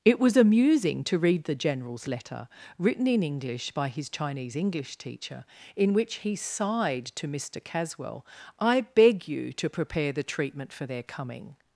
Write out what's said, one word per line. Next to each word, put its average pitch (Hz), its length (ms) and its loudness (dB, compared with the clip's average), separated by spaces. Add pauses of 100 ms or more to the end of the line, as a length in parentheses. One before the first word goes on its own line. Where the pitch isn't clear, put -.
It 240 160 6
was 247 160 4
amusing 226 680 6
to 180 140 0
read 170 240 4
the 156 100 -4
General's 127 540 -4
letter 120 400 -8 (320)
written 208 260 0
in 240 160 2
English 131 500 -6
by 143 160 -2
his 139 220 -8
Chinese 135 460 -8
English 165 420 -4
Teacher, 123 480 -12 (300)
in 202 180 4
which 220 220 0
he 208 200 -4
sighed 196 800 -2
to - 140 -6
Mister 143 320 -8
Caswell, - 680 -8 (320)
"I 240 240 2 (140)
beg 220 320 8
you 131 260 -6
to - 160 -4
prepare 147 420 -2
the 139 120 -4
treatment 139 500 -6
for 139 140 -10
their 123 160 -8
coming." 123 520 -12 (200)